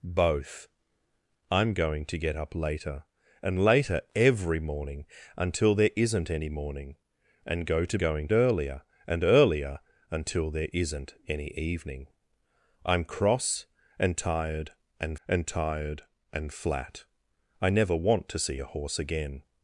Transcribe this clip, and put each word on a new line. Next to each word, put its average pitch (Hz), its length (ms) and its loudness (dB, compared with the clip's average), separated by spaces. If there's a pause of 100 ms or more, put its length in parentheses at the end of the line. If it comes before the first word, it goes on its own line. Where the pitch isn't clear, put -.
"Both. 85 640 0 (800)
I'm 104 240 4
going 78 320 0
to - 120 -6
get 78 180 -2
up 76 200 -8
later 76 480 -4 (380)
and 92 220 0
later 110 380 4 (140)
every 101 440 4
morning 73 460 -6 (320)
until 98 360 2
there 107 220 4
isn't 110 340 0
any 78 200 -2
morning, 71 480 -8 (480)
and 85 200 -2
go 82 200 2
to 104 120 -2
going 78 360 0
earlier 90 500 2 (260)
and 85 160 0
earlier 82 560 4 (300)
until 80 420 -2
there 78 200 -2
isn't 73 420 -4 (140)
any 73 200 -4 (100)
evening. 78 500 -6 (760)
I'm 87 180 2
cross - 600 0 (320)
and 92 180 2
tired 80 560 -4 (280)
and 80 260 -4
and 90 180 0
tired 76 580 -4 (300)
and 78 200 -6
flat. - 520 -6 (560)
I 92 100 2
never 98 260 4
want 95 320 0
to - 100 -6
see 67 200 -4
a 67 80 -8
horse 73 320 -6
again." 73 460 -6 (180)